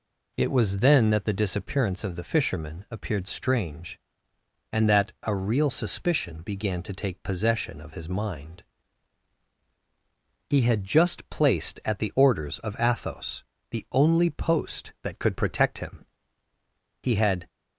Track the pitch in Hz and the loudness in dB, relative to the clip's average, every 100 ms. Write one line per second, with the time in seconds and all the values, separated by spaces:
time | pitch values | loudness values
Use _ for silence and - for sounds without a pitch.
0 | _ _ _ - 127 131 104 98 123 143 | _ _ _ -2 0 2 2 4 6 6
1 | 110 107 - 98 104 - - 143 110 92 | 6 4 2 0 0 0 -2 0 0 0
2 | 98 87 - 160 - 87 78 82 - - | -4 -6 -2 0 0 -4 -4 -8 -10 -10
3 | - 104 90 - - 127 85 76 82 - | -4 -4 -2 -4 0 0 -2 -8 -12 -14
4 | _ _ _ _ _ _ _ 113 107 104 | _ _ _ _ _ _ _ 2 4 4
5 | 101 _ - 101 95 127 151 - 107 - | 2 _ -4 -2 0 0 0 0 -2 -2
6 | 175 165 - 78 87 98 104 90 87 95 | 0 -2 -4 -8 -6 -4 -2 -2 -4 -4
7 | 98 87 - 90 110 113 - 78 78 90 | -4 -4 -4 0 0 0 -4 -10 -10 -8
8 | 82 92 107 76 78 85 _ _ _ _ | -4 -2 -2 -6 -10 -16 _ _ _ _
9 | _ _ _ _ _ _ _ _ _ _ | _ _ _ _ _ _ _ _ _ _
10 | _ _ _ _ _ 143 120 113 98 151 | _ _ _ _ _ 2 4 2 2 2
11 | 175 - - - 147 87 - - - 107 | 4 -2 -8 2 2 2 -2 -4 -4 -2
12 | 107 - 139 95 73 - 110 - 120 117 | -2 4 4 4 -4 -6 -6 -2 0 0
13 | - 71 - - _ _ _ 113 - 131 | -6 -8 -10 -12 _ _ _ -8 -2 2
14 | 156 165 175 - - 165 - - - _ | 4 4 2 0 0 0 -2 -10 -12 _
15 | 92 - 113 95 98 - 135 - - - | -8 -2 -2 0 -2 2 0 0 -10 -12
16 | - _ _ _ _ _ _ _ _ _ | -20 _ _ _ _ _ _ _ _ _
17 | 127 101 107 92 - _ _ | -2 2 2 0 -6 _ _